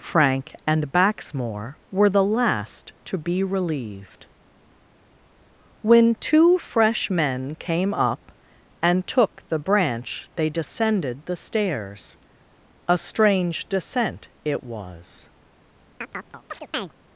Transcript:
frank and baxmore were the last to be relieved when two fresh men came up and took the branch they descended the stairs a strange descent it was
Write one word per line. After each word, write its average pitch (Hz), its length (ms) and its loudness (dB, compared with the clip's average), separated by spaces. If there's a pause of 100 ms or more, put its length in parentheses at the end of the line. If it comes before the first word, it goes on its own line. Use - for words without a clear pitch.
frank 135 520 0 (140)
and 156 240 0
baxmore 127 840 -2 (140)
were 196 200 4
the 190 140 4
last 196 720 -2 (120)
to - 120 -4
be 175 260 -2
relieved 151 840 -4 (1500)
when 233 340 6
two 339 420 6
fresh 226 520 0
men 143 460 -2
came 180 380 -2
up 127 380 0 (520)
and 175 240 2
took - 400 0
the 156 120 -4
branch 147 760 -2
they 156 140 0
descended 156 760 -2
the 180 100 -4
stairs 127 840 -4 (680)
a 175 100 4
strange 190 720 0
descent 190 600 -4 (140)
it 147 200 -4
was 92 680 -12 (1800)